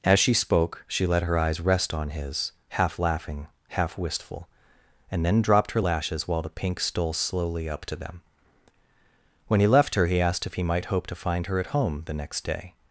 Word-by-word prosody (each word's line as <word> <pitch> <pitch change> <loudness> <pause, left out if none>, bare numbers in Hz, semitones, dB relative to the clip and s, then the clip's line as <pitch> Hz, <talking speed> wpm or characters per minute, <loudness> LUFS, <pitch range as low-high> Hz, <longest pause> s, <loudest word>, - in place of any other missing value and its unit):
As 95 +1 +7
she 125 - +6
spoke 85 -6 +2
she 95 - 0
let 85 -1 +2
her 85 0 +1
eyes 80 0 0
rest 95 0 +2
on 75 -2 -4
his, 70 -3 -4 0.2
half - - 0
laughing, 75 -3 -3 0.2
half - - -2
wistful, - - -5 0.6
and 85 -3 -1
then 105 +6 +4
dropped 105 -1 +4
her 115 - +2
lashes 80 -4 -1
while 80 -2 -1
the 80 - -7
pink 90 +1 -5
stole 85 -2 -1
slowly 85 -1 -1
up 75 - -7
to - - -5
them. 90 -1 -11 1.3
When 105 -2 +4
he 105 - +7
left 140 +6 +6
her 90 -4 +4
he 90 0 +2
asked 85 0 +1
if - - -8
he 90 - -2
might 85 +1 -1
hope 95 -2 -1
to 85 - -7
find 85 0 -3
her 95 -1 -1
at 95 - -4
home 110 - 0
the 75 - -7
next 75 -1 -5
day. - - -6
85 Hz, 210 wpm, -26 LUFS, 80-95 Hz, 1.3 s, As